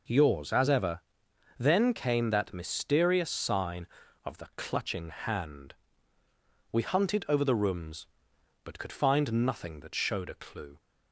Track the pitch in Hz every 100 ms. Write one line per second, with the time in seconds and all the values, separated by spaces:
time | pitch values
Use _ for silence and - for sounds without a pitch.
0 | - 123 147 85 73 117 131 135 92 85
1 | _ _ _ _ _ - 127 180 247 233
2 | 127 120 117 104 - 90 - - - 147
3 | 175 185 170 - - 101 90 87 85 -
4 | - _ - 78 - - - - - 87
5 | 82 - - 104 80 71 69 - _ _
6 | _ _ _ _ _ _ _ 117 - 196
7 | 196 208 - 147 135 117 101 87 80 78
8 | - _ _ _ _ _ - - - -
9 | 139 143 135 113 123 127 85 78 73 -
10 | - 104 85 73 - 85 73 73 _ _
11 | _